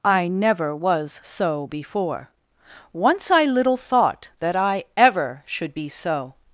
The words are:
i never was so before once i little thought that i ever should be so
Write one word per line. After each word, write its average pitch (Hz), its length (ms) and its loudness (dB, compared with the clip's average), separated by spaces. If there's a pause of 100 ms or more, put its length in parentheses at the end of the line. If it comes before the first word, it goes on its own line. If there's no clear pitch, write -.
i 190 240 2
never 180 480 0
was 156 480 -2
so 151 440 -4
before 151 640 -6 (600)
once 262 380 0
i 320 140 6
little 254 320 2
thought - 540 0 (100)
that 170 160 -2
i 196 280 -2 (120)
ever 170 480 2
should 160 300 -8
be 151 160 -8
so 147 460 -6 (180)